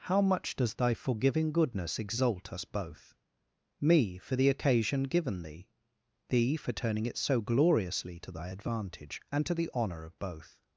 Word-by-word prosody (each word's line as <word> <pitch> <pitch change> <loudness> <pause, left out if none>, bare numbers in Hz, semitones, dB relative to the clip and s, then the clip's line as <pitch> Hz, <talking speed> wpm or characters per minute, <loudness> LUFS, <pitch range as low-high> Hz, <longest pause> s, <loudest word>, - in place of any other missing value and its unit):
How 190 +2 +3
much 195 -2 +2
does 120 -4 0
thy 120 0 +1
forgiving 135 +7 +1
goodness 120 - 0
exalt 110 -3 -1
us 90 +1 -6
both! 85 -7 -8 0.7
Me, 145 - +4
for 95 +8 -4
the 135 +2 +5
occasion 135 -1 +2
given 135 - -1
thee! 80 +4 -13 0.6
Thee, 125 +4 +3
for - - -4
turning 110 -2 -1
it 120 - -4
so 135 -4 +2
gloriously 110 - +2
to - - -11
thy 85 +1 -8
advantage, 95 -6 -6
and 145 +1 0
to 175 - 0
the 165 -1 -2
honour 90 -10 -2
of 80 - -18
both! 85 -5 -9
115 Hz, 165 wpm, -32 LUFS, 90-140 Hz, 0.7 s, the